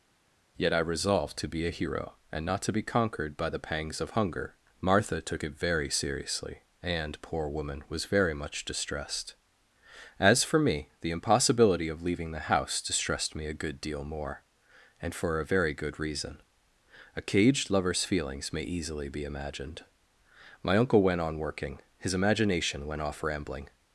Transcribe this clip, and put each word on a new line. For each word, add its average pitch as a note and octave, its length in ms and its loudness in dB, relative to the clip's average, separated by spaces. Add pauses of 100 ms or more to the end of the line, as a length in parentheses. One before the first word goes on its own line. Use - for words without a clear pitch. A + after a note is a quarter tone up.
(560)
Yet E2+ 160 2
I E2+ 60 2
resolved E2 600 0
to E2 100 -4
be E2 180 -2
a E2+ 100 -4
hero, - 380 -4 (180)
and D#2 140 -4
not F#2 160 -2
to A2 100 0
be G#2+ 100 0
conquered G#2 540 0
by E2 140 -2
the D#2 100 -4
pangs D#2 400 -6
of - 120 -4
hunger. F2+ 440 -2 (240)
Martha F#2 400 4
took - 240 -4
it D2+ 140 -6
very D#2+ 320 0
seriously, - 720 -4 (220)
and, D#2+ 400 -4
poor D#2 260 -4
woman, D2 400 -6
was D#2+ 180 -6
very F#2+ 280 2
much D2 300 -8
distressed. - 680 -6 (840)
As G2+ 260 6
for - 140 2
me, F#2+ 300 2 (140)
the E2+ 80 -2
impossibility G#2 800 4
of D#2+ 140 -6
leaving E2+ 300 -2
the D#2 160 -6
house D#2+ 320 2
distressed - 560 -2
me D#2 100 -4
a D#2 80 -4
good D2 260 -6
deal D2 240 -4
more, D2 400 -6 (560)
and F2 140 -4
for D#2+ 260 0
a D2+ 60 -2
very E2+ 280 2
good D2 260 -6
reason. D2+ 400 -4 (760)
A - 60 -6
caged A#2+ 480 4
lover's F#2 340 2
feelings C#2+ 500 -2
may D#2 80 -2
easily D#2 480 -4
be D2 140 -6
imagined. C#2+ 600 -8 (800)
My F#2+ 160 4
uncle A#2 240 8
went F2+ 180 4
on D#2+ 180 0
working, D2+ 420 -6 (180)
his F#2 160 -2
imagination F#2 720 2
went D2+ 160 -4
off D2+ 200 -4
rambling C#2+ 460 -4 (260)